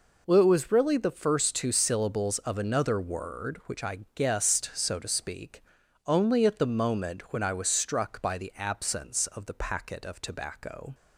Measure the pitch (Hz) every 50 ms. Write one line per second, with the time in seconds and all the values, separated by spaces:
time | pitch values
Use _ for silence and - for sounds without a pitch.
0 | _ _ _ _ _ - 175 196 185 190 185 160 - - 214 233 262 302 302 262
1 | - 175 - - - 156 151 147 - - - - - 127 117 - - - 123 107
2 | 107 107 101 107 101 101 98 - - 120 101 104 101 104 120 143 147 131 110 98
3 | 90 85 85 82 - 85 - 62 98 131 156 - - - - - - 101 98 92
4 | 107 _ _ - 139 131 113 104 - - - - - - - - - - 95 87
5 | - - - - - 98 92 92 - - - - _ _ _ _ _ _ _ _
6 | _ - 151 175 202 220 247 240 226 214 208 - 151 123 117 113 113 117 113 104
7 | 92 85 87 98 - - - 117 107 95 95 92 92 - - - - - 143 123
8 | 104 - - - - 95 92 90 92 95 _ - 101 101 104 - - - - 87
9 | 69 - 123 - - - - 117 101 - 98 _ - - 98 92 - - - -
10 | - 90 - - - - 92 - - 73 - - - - - - - 139 139 _
11 | _ _ _